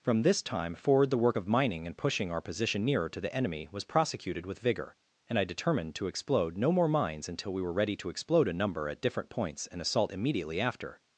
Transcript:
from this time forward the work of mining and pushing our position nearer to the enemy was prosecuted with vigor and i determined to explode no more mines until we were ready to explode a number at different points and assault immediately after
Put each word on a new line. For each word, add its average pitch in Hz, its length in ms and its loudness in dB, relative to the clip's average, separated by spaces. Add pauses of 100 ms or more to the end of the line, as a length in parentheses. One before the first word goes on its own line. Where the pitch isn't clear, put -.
from 113 220 4
this 185 180 4
time 85 320 -4
forward 139 380 4
the 135 60 2
work 117 200 4
of 98 100 -2
mining 104 400 2
and 85 120 -8
pushing 104 340 -2
our 85 80 0
position 101 460 -2
nearer 107 240 0
to 95 100 -8
the 90 160 -4
enemy 82 340 -2
was 98 140 -10
prosecuted 90 600 -2
with 95 120 -6
vigor 110 380 -2 (320)
and 117 100 0
i 98 60 4
determined 90 520 0
to 98 120 -2
explode 87 480 0
no 117 160 2
more 180 160 4
mines 95 400 0
until 90 260 -6
we 95 80 0
were 87 120 -2
ready 101 240 2
to - 120 -6
explode 151 380 2
a 87 60 0
number 82 340 -2
at 73 140 -6
different - 280 -2
points 85 380 -4
and 87 140 -8
assault 104 320 0
immediately 92 480 -2
after 117 400 -4 (160)